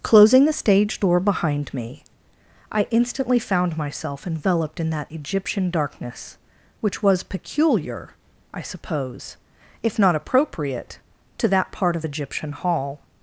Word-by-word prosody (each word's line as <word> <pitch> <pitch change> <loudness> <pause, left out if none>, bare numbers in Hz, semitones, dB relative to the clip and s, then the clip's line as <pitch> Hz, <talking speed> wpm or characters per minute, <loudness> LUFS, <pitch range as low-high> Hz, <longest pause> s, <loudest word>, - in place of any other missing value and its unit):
Closing 225 +5 +9
the 310 - +3
stage 205 -6 +3
door 180 -3 +3
behind 165 -7 0
me, 120 -2 -7 0.7
I 210 -1 +1
instantly 245 +2 +2
found 180 -7 0
myself 145 -2 -5
enveloped 165 -1 -1
in 160 -1 -1
that 150 -2 -4
Egyptian 185 +4 -2
darkness 145 -7 -5 0.4
which 210 -1 -2
was 195 -2 +4
peculiar, 205 - -1 0.4
I - - -8
suppose, 135 -4 -6 0.5
if 230 0 -1
not 190 -4 +6
appropriate, 155 - -1 0.4
to - - +2
that 190 -1 +2
part 175 -4 0
of 160 -1 -3
Egyptian 145 0 -5
Hall. 145 -3 -2
180 Hz, 130 wpm, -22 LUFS, 150-210 Hz, 0.7 s, Closing